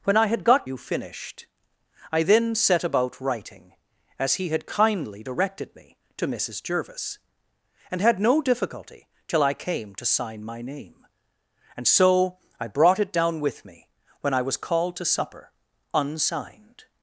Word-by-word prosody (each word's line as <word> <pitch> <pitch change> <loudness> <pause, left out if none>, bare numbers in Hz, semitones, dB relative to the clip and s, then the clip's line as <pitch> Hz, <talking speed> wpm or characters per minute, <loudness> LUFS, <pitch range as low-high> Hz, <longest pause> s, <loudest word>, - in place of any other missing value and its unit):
When 200 +2 +3
I 225 0 +5
had 230 +2 -2
got 245 - +5
you 130 0 -7
finished, - - -7 0.7
I 160 0 +2
then 225 +5 +4
set 185 -6 +4
about 125 -6 -1
writing, 125 -6 -6 0.5
as 135 0 +2
he 185 -2 -4
had 160 0 -2
kindly 185 - 0
directed 185 - -4
me, - - -24 0.2
to - - -2
Missus - - -3
Jervis; - - -5 0.7
and 180 0 -4
had 230 -2 +4
no 250 +9 +4
difficulty 255 -4 -3 0.2
till 160 -3 +2
I 140 0 +3
came 110 - -6
to 120 - -4
sign 110 -3 0
my 115 +2 -9
name; 140 +3 -12 0.7
and 125 - -4
so 185 0 +5 0.2
I 120 - -5
brought 165 - +4
it 205 -2 -1
down 165 -2 0
with 145 -4 -3
me, 85 -4 -21 0.3
when 140 -1 0
I 130 - +2
was 130 0 -1
called 175 +3 -2
to 180 - -6
supper, - - -1 0.4
unsigned. 160 - -2
165 Hz, 160 wpm, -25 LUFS, 130-200 Hz, 0.7 s, I